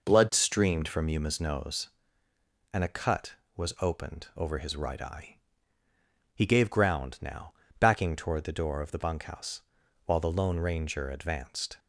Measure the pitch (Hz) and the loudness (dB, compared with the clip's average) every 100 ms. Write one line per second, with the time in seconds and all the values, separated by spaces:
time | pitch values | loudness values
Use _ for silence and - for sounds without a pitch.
0 | - 107 110 - - 104 98 82 78 - | 8 6 8 4 0 2 2 2 -2 -2
1 | 80 78 76 - 80 71 71 - - _ | 0 0 -2 -2 -2 -4 -6 -8 -8 _
2 | _ _ _ _ _ _ _ 101 90 - | _ _ _ _ _ _ _ -2 -2 -2
3 | - 101 - - _ - 85 - 92 82 | -2 -2 -4 -20 _ -6 -6 -2 -2 -2
4 | - 73 - - 80 76 73 71 73 67 | -8 -12 -16 -6 -4 -4 -6 -6 -6 -6
5 | - 73 - _ _ _ _ _ _ _ | -10 -12 -16 _ _ _ _ _ _ _
6 | _ _ _ - 101 120 110 107 98 78 | _ _ _ -2 4 4 4 4 4 4
7 | 65 - - - - _ _ _ 113 107 | -4 -8 -10 -10 -14 _ _ _ 4 6
8 | 90 78 - 80 - 82 78 71 76 80 | 0 -2 -2 -4 -4 -4 -2 -2 -6 -4
9 | 80 80 - - - - _ _ _ _ | -4 -4 -8 -12 -12 -12 _ _ _ _
10 | - 82 82 85 95 85 87 82 78 - | 0 2 2 2 2 2 0 -2 -2 -4
11 | 67 67 - 76 65 - - - | -6 -6 -4 -6 -6 -10 -10 -10